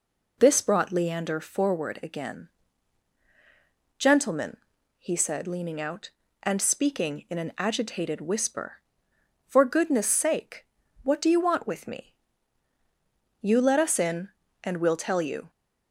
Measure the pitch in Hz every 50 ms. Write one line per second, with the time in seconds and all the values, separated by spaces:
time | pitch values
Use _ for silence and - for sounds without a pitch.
0 | _ _ _ _ _ _ _ _ 226 285 285 - - - 202 180 165 - 185 175
1 | 175 165 165 165 165 165 160 156 - - - - 196 196 185 160 151 113 104 -
2 | - 160 - 156 135 113 - 82 170 _ _ _ _ _ _ _ _ _ _ _
3 | _ _ _ _ _ _ _ _ _ _ _ _ _ _ _ _ _ _ _ _
4 | - 269 285 285 277 226 165 147 113 80 - _ _ _ _ _ _ _ _ _
5 | _ - 175 165 - - 151 143 170 185 175 175 175 170 160 151 151 151 170 196
6 | - - _ _ _ _ _ _ - 202 196 196 - - - - 285 285 277 -
7 | 180 151 147 151 - _ 175 170 165 160 - - - 226 226 262 233 - - -
8 | 170 160 156 - 151 160 202 226 - - _ - - - - _ _ _ _ _
9 | _ _ _ _ _ _ _ _ _ _ - 262 277 247 - 311 330 320 285 226
10 | 202 - - - - 311 311 - - _ - - _ _ _ _ _ _ _ -
11 | - 262 294 302 - 320 339 349 349 349 339 - - 226 165 - - - - -
12 | - _ _ _ _ _ _ _ _ _ _ _ _ _ _ _ _ _ _ _
13 | _ _ _ _ _ _ _ _ - 196 220 247 247 262 269 294 320 311 - -
14 | 170 165 170 170 185 202 _ _ _ _ _ _ - 190 180 170 170 165 165 165
15 | - - 190 180 160 139 135 - - - _ _ _ _ _ _ _ _